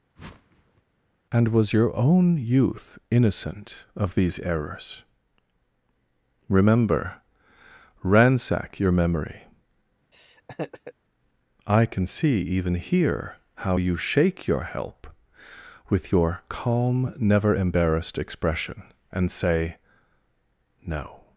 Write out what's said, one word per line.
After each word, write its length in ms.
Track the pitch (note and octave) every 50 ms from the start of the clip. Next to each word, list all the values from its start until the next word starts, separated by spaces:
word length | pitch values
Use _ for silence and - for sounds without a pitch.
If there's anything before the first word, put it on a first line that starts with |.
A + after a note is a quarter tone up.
| _ _ _ - - - - _ _ _ _ _ _ _ _ _ _ _ _ _ _ _ _ _ _ _
"And 180 | - A#2+ A#2 A2+
was 240 | A2 A2+ A2 - -
your 220 | A2 A#2 G#2 -
own 420 | - A#2+ C#3+ F3 F#3 F3+ F3 F3
youth 600 | D3+ A#2 A2+ B2 C3+ B2 - - - - - - - _ _
innocent 760 | A2+ A#2+ B2 G#2+ F#2 - - - - G#2 G#2 - - - - _ _
of 200 | - G#2 F2 -
these 240 | G2 F#2+ F2 - -
errors? 640 | - F2+ E2+ D#2 D2 - F2 - - - - - _ _ _ _ _ _ _ _ _ _ _ _ _ _ _ _ _ _ _ _ _ _ _ _ _ _ _ _ _
Remember, 760 | - G2 F#2+ G2 G#2+ A2+ A#2+ A#2 G2 D#2+ C2 - F2 - - _ _ _ _ _ _ _ _ - - - - _ _ _ _
ransack 760 | - F#2 G2 A2 A#2+ B2+ C3 B2 - - F#2+ - - - - -
your 120 | G2 F#2+
memory. 520 | F2+ F2 E2+ E2+ E2+ D#2 - - - - - _ _ _ _ _ _ _ _ _ _ _ _ _ _ _ - - _ _ _ - - - D#3 - - - _ - _ _ _ _ _ _ _ _ _ _ _ _ _ _ _
I 180 | - G#2 A2+ A2+
can 220 | A2 - - F#2
see 340 | F2+ - - - D3+ C3 F#2+
even 360 | E2 D#2 F2+ F#2 F2+ F#2 F2
here 600 | E2+ - - F3+ F#3 E3+ A2+ D2 - - - - _ _ _ _
how 220 | - - F#2+ F#2
you 220 | F#2 F2+ F2+ F2
shake 480 | E2+ - - - C#3 D#3+ F#3+ F3+ - -
your 180 | - E2 B1+ -
help 440 | - - - - - - _ - - - _ _ _ _ _ - - - - - - - - _ -
with 220 | G#2+ F#2 - -
your 320 | - F2+ E2 E2 F2 - _ _
calm 680 | - - - B2 A#2 A#2+ B2 B2 B2 B2+ B2+ C3+ -
never 380 | - A#2 G2+ G#2 G#2 G2 G#2+ G2
embarrassed 640 | - F#2+ F2+ E2 F2 E2+ E2 D#2+ E2 D#2+ - - -
expression, 640 | D2+ - - _ - E2 D#2 - - - - - - - _ _ _ _
and 200 | - F#2 F2+ F2
say, 480 | - - - F2+ E2 E2 E2 E2 - _ _ _ _ _ _ _ _ _ _ _ _ _ _ _ _ _ _ _ _ _ _
no. 400 | F2 D#2+ D2 C2+ - - - _ _ _